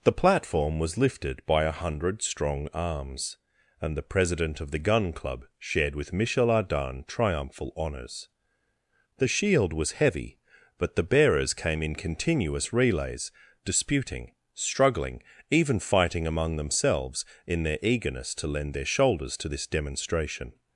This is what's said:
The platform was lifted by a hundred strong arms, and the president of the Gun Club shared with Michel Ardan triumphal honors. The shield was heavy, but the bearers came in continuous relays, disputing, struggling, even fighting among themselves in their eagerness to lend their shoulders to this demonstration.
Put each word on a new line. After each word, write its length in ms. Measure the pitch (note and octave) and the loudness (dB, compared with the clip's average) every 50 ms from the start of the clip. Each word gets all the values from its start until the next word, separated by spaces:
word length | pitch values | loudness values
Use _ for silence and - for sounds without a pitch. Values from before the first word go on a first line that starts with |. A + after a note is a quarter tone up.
| _ | _
The 200 | B2 - - - | 0 0 4 4
platform 560 | F3+ G3 D#3+ - - - D#2+ D2 D#2 D#2 D#2+ | 4 4 4 0 0 0 0 0 0 0 0
was 180 | D#2+ D#2+ D#2+ | -2 -2 0
lifted 480 | A2+ C3 C3 - - - C#2 C2 - _ | 0 0 0 0 -2 -6 -6 -6 -6 _
by 180 | - D#2 D#2 D#2 | 2 2 2 2
a 140 | D#2+ D2+ | 0 -2
hundred 460 | - E2 F2 D2+ D2 D#2+ F#2 G2+ A2 - | -4 -6 -6 -4 -2 -2 -2 -2 -2 -6
strong 460 | - - - D#2 D2 C#2+ C#2+ D2 C#2+ - | -6 -2 -2 -2 -2 0 -2 -4 -6 -4
arms, 640 | D#2 E2+ E2+ D#2+ D2 C2+ C2+ C2+ C2 - - - _ _ _ _ _ _ _ _ _ | -4 -4 -2 -4 -4 -6 -8 -8 -8 -8 -10 -10 _ _ _ _ _ _ _ _ _
and 160 | - D#2+ D2+ | -4 -4 -4
the 140 | D2 - _ | -4 -6 _
president 500 | - G2 F#2 F2 F2 D#2+ E2 D#2+ D#2+ - | 2 2 2 4 2 0 0 -2 -2 -6
of 120 | D#2 C#2+ | -6 -6
the 80 | D2+ D2+ | -4 -2
Gun 340 | D2+ G2+ G#2+ A2+ G2+ F2 D#2+ | 0 2 2 2 2 0 -4
Club 320 | - - C2+ B1+ B1 - - _ _ | -6 -6 -8 -8 -8 -12 -20 _ _
shared 360 | - - - E2 D2+ C#2+ C#2 | -10 -2 0 0 0 0 0
with 180 | D2 C#2+ - F2+ | -4 -6 -4 0
Michel 360 | F#2 A2 A2+ - C3+ A#2+ A#2 | 0 0 0 2 2 4 4
Ardan 560 | A2+ A2 G#2 - D#2 C#2+ C#2 C2 C2 C2 C#2 | 4 2 2 2 -2 -2 -2 -4 -6 -10 -12
triumphal 680 | - - - A#2+ G#2 E2+ D2 C#2 C2+ - - D2 C#2 - | -10 -2 0 2 2 2 0 -4 -6 -8 -8 -8 -8 -4
honors. 500 | E2 D#2+ D#2 D2 C2 B1 - - - - _ _ _ _ _ _ _ _ _ _ _ _ _ _ _ _ _ _ - | -4 -4 -4 -4 -6 -10 -12 -12 -14 -16 _ _ _ _ _ _ _ _ _ _ _ _ _ _ _ _ _ _ 0
The 80 | C3 | 0
shield 460 | B2 - - G3+ G#3 F#3+ C#3 G2+ E2 D2+ | 2 2 2 2 4 4 4 4 4 2
was 280 | D#2 D#2 - - - | 0 -2 -2 2 2
heavy, 380 | D3+ C3 E2+ D2 A1+ A1+ - _ _ _ - - _ _ _ _ | 2 2 2 0 -8 -8 -14 _ _ _ -20 -20 _ _ _ _
but 160 | F2 E2 _ | -4 0 _
the 80 | - E2+ | -2 2
bearers 500 | - - C#3+ D3+ B2+ F2 C#2 C2+ B1+ - | 4 4 6 6 6 6 4 2 0 -2
came 300 | - - E2 D#2+ D#2 D#2 | -2 -2 0 0 0 0
in 100 | D#2 D#2 | -2 -2
continuous 800 | - - F2 E2 - - E3 E3 D3 F#2 D2+ C#2+ C#2+ - - - | -4 -4 -4 -4 -2 0 0 2 2 2 0 0 -2 -4 0 2
relays, 580 | A#2 B2+ B2 F#2+ D2+ C2+ C2 B1 A#1+ - - _ - - _ _ _ _ | 2 4 4 2 2 -2 -4 -6 -8 -10 -12 _ -18 -20 _ _ _ _
disputing, 680 | - - - - - D3 C#3 C3 - - B1 A#1+ - _ _ _ _ _ | -2 0 0 0 0 -2 -2 -2 -4 -8 -10 -10 -12 _ _ _ _ _
struggling, 680 | - - - - - C3 C3+ A#2 - C#2 C2 B1 A#1 _ - - - - _ | -8 -6 -6 2 4 4 4 4 0 -4 -4 -6 -10 _ -20 -20 -20 -4 _
even 280 | C#3+ D#3+ E3 C#3 C3 F#2 | 2 2 4 2 0 -2
fighting 460 | - - - F#2+ F2 E2+ - F2 D#2+ | 0 4 4 4 4 4 2 -2 -2
among 300 | D#2+ D#2+ E2 D#2+ E2 D#2+ | 0 0 0 0 0 0
themselves 680 | D#2 D2+ D2 - - - C#3+ G2+ C#2+ C2 C2 - - - - - _ _ | -2 -2 -2 -2 0 2 2 2 2 -2 -4 -6 -8 -8 -8 -14 _ _
in 160 | - F2 E2 | -4 -2 0
their 160 | D#2+ D#2 D2+ - - | 0 0 -2 2 2
eagerness 500 | A2 B2 A#2 - D2 C2 B1+ B1+ - - | 2 2 2 0 -4 -6 -4 -8 -8 -8
to 120 | - - | -6 -4
lend 260 | D#2 C#2+ D2 D2 D2 C#2 | -2 -2 -2 -2 -4 -4
their 120 | C#2+ C2+ | -4 -4
shoulders 520 | - - - C3+ C3 G#2 D2 C#2 A#1+ - | -2 2 4 4 4 4 0 -4 -8 -8
to 120 | - - D#2+ | -6 -6 -6
this 180 | C#2+ C#2 - | -4 -6 -6
demonstration. 840 | - - D#2 D2 C#2+ C#2 - - - F2 E2 D#2 D2 - - - B1 - _ _ _ _ | -2 -2 -2 -2 -2 -6 -8 -4 -2 -2 -2 -2 -2 -6 -10 -10 -12 -12 _ _ _ _